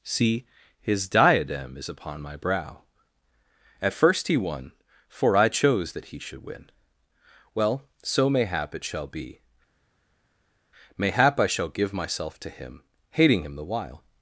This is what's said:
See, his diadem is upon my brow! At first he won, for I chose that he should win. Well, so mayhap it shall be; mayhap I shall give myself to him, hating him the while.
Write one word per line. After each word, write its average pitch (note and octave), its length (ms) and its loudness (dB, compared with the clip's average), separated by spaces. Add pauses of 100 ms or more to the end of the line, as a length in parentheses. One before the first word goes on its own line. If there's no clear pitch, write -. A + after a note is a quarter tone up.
See, A#2 420 0 (360)
his G2 260 -2
diadem D2 680 2
is - 120 -12
upon D2+ 320 -12
my D2 140 -12
brow! F2+ 480 -6 (960)
At G2 120 0
first - 340 4
he E3 100 2
won, D2+ 360 -4 (340)
for A2 300 2
I A2 120 6
chose A2+ 440 0
that - 120 -10
he - 140 -14
should - 240 -14
win. - 260 -14 (840)
Well, A2 320 -2 (180)
so C3+ 280 2
mayhap F2+ 420 -2
it - 100 -10
shall D#2 220 -6
be; C#2+ 360 -12 (1500)
mayhap B2+ 440 4
I G2+ 80 4
shall E2+ 200 -2
give G2 240 -2
myself E2 480 -6
to D#2+ 100 -12
him, C2 340 -16 (260)
hating C3 340 4
him D2 140 -10
the D2 80 -8
while. F2 400 -8 (180)